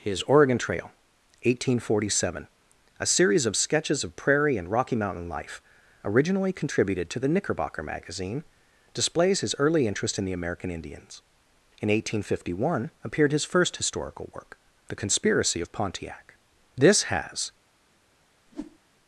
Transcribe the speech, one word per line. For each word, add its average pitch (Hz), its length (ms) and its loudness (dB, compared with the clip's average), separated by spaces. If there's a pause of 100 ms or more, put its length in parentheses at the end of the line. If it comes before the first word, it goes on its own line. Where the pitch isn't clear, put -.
His 98 220 -4
Oregon 131 340 6
Trail, 87 320 -4 (540)
eighteen 123 340 2
forty 107 320 0
seven, 85 380 -2 (520)
a - 60 -4
series 180 400 4
of 104 100 0
sketches - 480 0
of 90 120 -8
prairie 143 420 2
and 85 100 -6
Rocky 117 280 0
Mountain 90 340 -2
life, 73 320 -10 (420)
originally 175 480 2
contributed 95 600 0
to - 80 -6
the 131 80 -2
Knickerbocker 95 560 -2
Magazine, 92 600 -8 (520)
displays 180 460 2
his 110 180 -2
early 151 260 4
interest 104 320 -2
in 101 80 -2
the 92 80 -4
American 87 380 -6
Indians. 78 500 -12 (600)
In 107 80 2
eighteen 107 320 0
fifty 95 420 -2
one 151 240 -2 (140)
appeared 143 280 2
his 147 140 0
first - 320 0
historical - 560 -6
work, - 240 -16 (300)
the - 80 -8
Conspiracy 107 680 0
of 85 140 -6
Pontiac. - 640 -8 (420)
This 185 340 6
has - 400 -4 (1600)